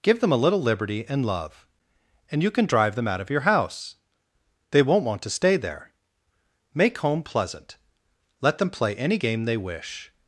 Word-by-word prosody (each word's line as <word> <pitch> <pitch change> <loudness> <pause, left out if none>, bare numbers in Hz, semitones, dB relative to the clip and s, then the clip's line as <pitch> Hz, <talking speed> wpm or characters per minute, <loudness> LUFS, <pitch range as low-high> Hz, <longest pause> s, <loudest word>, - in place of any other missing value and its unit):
Give 220 +3 +4
them - - +2
a 135 - +5
little 175 - +3
liberty 110 -1 -2
and 140 -2 -1
love, 85 -7 -6 0.6
and 150 0 0
you 200 - +3
can 225 +1 +2
drive 110 - +2
them 120 -2 -2
out 95 -2 -3
of - - -11
your 145 +1 0
house. - - +1 0.7
They 145 - +7
won't 175 +9 +3
want 105 -2 -4
to 110 - -8
stay 185 - +3
there. - - -9 0.8
Make 215 +11 +3
home 150 +1 0
pleasant. - - -5 0.6
Let 145 +3 +3
them 200 -2 0
play 110 -10 -2
any 165 - 0
game 115 - -1
they 115 -1 0
wish. 90 -5 -9
135 Hz, 185 wpm, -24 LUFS, 110-180 Hz, 0.8 s, They